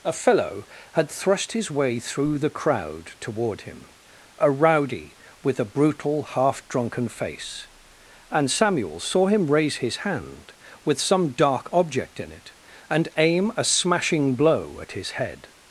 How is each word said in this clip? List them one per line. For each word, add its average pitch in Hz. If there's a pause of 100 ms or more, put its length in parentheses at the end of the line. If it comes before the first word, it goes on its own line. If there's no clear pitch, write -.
A 165
fellow 104 (280)
had 156
thrust -
his 226
way 135
through 147
the 147
crowd 82
toward 110
him, 123 (480)
a 156
rowdy 139 (280)
with 135
a 127
brutal, 147
half -
drunken 120
face. - (640)
And 147
Samuel 127
saw 185
him 196
raise 151
his 117
hand, 78 (300)
with 147
some 180
dark 139
object 151
in 78
it, 82 (360)
and 156
aim 170
a 139
smashing 156
blow 117
at -
his 95
head. - (200)